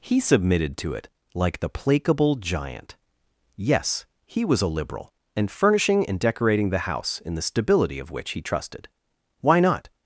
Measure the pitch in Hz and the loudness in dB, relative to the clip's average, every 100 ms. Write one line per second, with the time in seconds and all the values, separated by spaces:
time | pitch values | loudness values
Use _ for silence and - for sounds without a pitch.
0 | - 254 - 123 90 87 78 69 82 57 | 0 0 4 4 4 2 0 -4 -8 -8
1 | - _ _ 87 90 - - - - 143 | -12 _ _ -2 -2 -2 -8 -4 0 2
2 | - 151 151 139 87 85 69 60 - - | 2 2 2 0 -4 -4 -6 -12 -16 -20
3 | _ _ _ _ _ - 107 131 - - | _ _ _ _ _ -6 2 2 0 -8
4 | - _ _ - 226 117 92 80 67 58 | -10 _ _ -4 0 2 2 -2 -6 -10
5 | - _ _ - 104 - 202 208 - 202 | -12 _ _ -4 -4 2 2 4 2 2
6 | - 92 117 - 113 107 101 90 92 65 | 0 0 0 2 2 2 2 -2 -4 -6
7 | - - 82 80 - - 110 196 85 67 | -6 -10 -8 -6 -2 -2 2 2 2 -4
8 | 65 65 - - - 82 - - - _ | -8 -10 -8 -10 -4 -6 -6 -16 -20 _
9 | _ _ _ _ 135 170 185 123 - _ | _ _ _ _ 2 4 4 0 -8 _